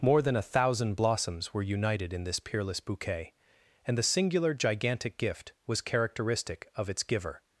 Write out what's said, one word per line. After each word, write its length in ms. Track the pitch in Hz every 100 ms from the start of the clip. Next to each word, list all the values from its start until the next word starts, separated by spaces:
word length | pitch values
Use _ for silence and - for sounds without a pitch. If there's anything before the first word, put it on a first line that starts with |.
More 200 | 127 151
than 120 | 139
a 60 | 120
thousand 540 | - 131 127 117 113
blossoms 580 | 101 110 113 - 85 -
were 80 | 104
united 500 | 98 101 107 104 87
in 120 | 90
this 160 | 90 85
peerless 400 | - 107 98 90
bouquet, 540 | - 101 - 85 - _ _ _ _ _
and 100 | -
the 80 | 120
singular 520 | 113 - 190 175 165
gigantic 640 | 143 120 107 120 123 120 -
gift 340 | 110 - - _ -
was 120 | 113
characteristic 880 | - 120 113 - 110 117 - 82 -
of 140 | - 98
its 140 | 95
giver. 400 | - 110 90 - _ _